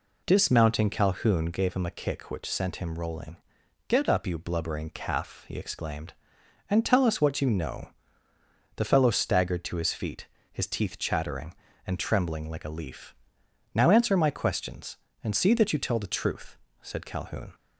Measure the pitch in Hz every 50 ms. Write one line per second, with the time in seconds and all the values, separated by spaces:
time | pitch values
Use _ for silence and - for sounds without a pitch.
0 | _ _ _ _ _ - 175 202 - - 127 120 113 110 104 - 107 104 - -
1 | 104 98 92 - - 117 95 82 80 82 82 - 95 90 - 95 90 85 _ -
2 | - - - - - - - - - - - - 95 90 - - 90 85 80 82
3 | 85 82 80 80 78 78 82 _ _ _ _ _ _ _ _ _ _ _ 226 277
4 | 294 - 120 92 - 92 85 80 - - 85 85 82 82 78 76 78 80 _ -
5 | - - 76 71 80 - - - - - 87 - - - - - - 78 73 76
6 | 80 87 - _ _ _ _ _ _ _ _ _ _ _ 202 220 226 - 254 269
7 | 262 233 - - 151 143 139 - 139 131 107 95 82 65 55 52 - - _ _
8 | _ _ _ _ _ _ _ _ _ _ _ _ _ _ _ - 110 - - -
9 | 131 120 - - - - 107 92 92 90 90 85 - - - 85 82 - - -
10 | 98 82 71 - - _ _ _ _ _ _ - 98 - - - 110 95 - -
11 | - - - 82 80 78 69 67 73 78 - _ _ _ _ _ _ - 92 -
12 | - - 113 98 90 82 80 78 76 78 80 80 - 78 78 82 80 65 - -
13 | - - _ _ _ _ _ _ _ _ _ _ _ _ _ 110 120 156 196 233
14 | 233 - 202 180 165 151 - - - 104 87 - - 62 60 65 - - - _
15 | _ _ _ _ - 113 104 - - 190 233 226 214 - - - - - 120 113
16 | 107 - - - - 101 - - - - - _ - _ _ _ - - - -
17 | - - - 78 76 - - - - - - _ _ _ _